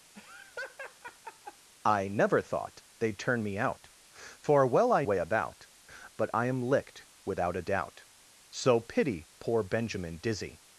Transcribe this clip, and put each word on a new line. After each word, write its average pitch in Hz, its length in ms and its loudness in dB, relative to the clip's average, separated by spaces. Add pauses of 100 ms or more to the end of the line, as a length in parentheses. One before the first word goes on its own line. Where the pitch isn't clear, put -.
(1900)
I 104 220 2
never 135 340 2
thought - 420 -8 (160)
they'd 110 180 -2
turn 120 240 -2
me 101 160 -4
out, - 320 -4 (220)
For - 560 2
well 202 240 4
I 170 120 4
way 104 160 2
about, 85 480 -2 (500)
But 110 160 0
I 117 140 2
am 127 160 0
licked - 460 -2 (180)
without 90 300 -2
a 90 80 -4
doubt, 92 400 -4 (480)
So 120 280 4
pity 117 460 -2 (140)
poor 113 240 0
Benjamin 98 540 -4
Dizzy. 78 420 -6 (200)